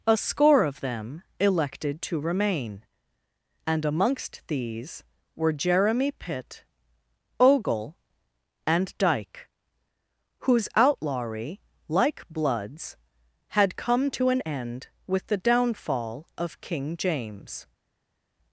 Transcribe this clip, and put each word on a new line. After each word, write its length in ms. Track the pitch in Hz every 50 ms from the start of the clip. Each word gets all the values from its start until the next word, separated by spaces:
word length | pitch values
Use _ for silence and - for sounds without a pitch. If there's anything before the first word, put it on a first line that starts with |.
| _
A 100 | - 220
score 460 | 214 - - - - 294 - 302 247 180
of 180 | 147 135 -
them 400 | - 131 120 113 107 117 139 170 - _ _ _
elected 600 | 196 202 190 170 147 139 - - - 147 147 160 -
to 160 | - 175 151
remain, 640 | 147 165 175 190 208 208 190 151 120 110 101 98 _ _ _ _ _ _ _ _ _ _ _ _ _ _ _ _ _
and 180 | 156 160 156 147
amongst 560 | 151 147 160 190 247 277 - - - - - _
these 560 | - 160 135 123 117 113 113 127 - - - - _ _ _ _ _ _
were 180 | - 160 160 160
Jeremy 580 | 139 - 180 180 185 202 214 226 247 269 285
Pitt, 520 | - _ - 180 151 131 - _ - - _ _ _ _ _ _ _ _ _ _ _ _ _ _ _ _
Ogle, 560 | 254 262 285 262 202 - 117 107 107 147 - _ _ _ _ _ _ _ _ _ _ _ _ _ _
and 320 | - 165 175 190 - -
Dyke, 500 | _ 196 175 147 113 104 _ - - - _ _ _ _ _ _ _ _ _ _ _ _ _ _ _ _ _ _ _
whose 280 | - - 247 233 202 - -
outlawry, 840 | - 240 285 294 _ - 151 135 123 120 113 110 110 113 139 190 - _ _ _ _ _
like 380 | - 151 180 233 302 - - - _
Blood's, 680 | 151 160 156 139 120 110 101 107 139 165 - - - _ _ _ _ _ _ _ _ _ _ _
had 260 | - 214 202 190 -
come 340 | - - - 240 254 269 285
to 180 | - - 254 254
an 120 | 254 254 -
end 420 | 160 147 135 120 120 120 127 - _ _ _ _
with 220 | - 185 190 -
the 100 | - 214
downfall 920 | 190 _ 240 240 247 247 240 226 - - - 139 123 117 110 113 143 165 _ _
of 240 | - 170 165 - _
King 340 | - - 175 143 135 147 170
James. 720 | - - 185 160 135 117 110 104 98 - - - - - _ _ _ _ _ _ _ _ _ _ _ _ _ _ _ _ _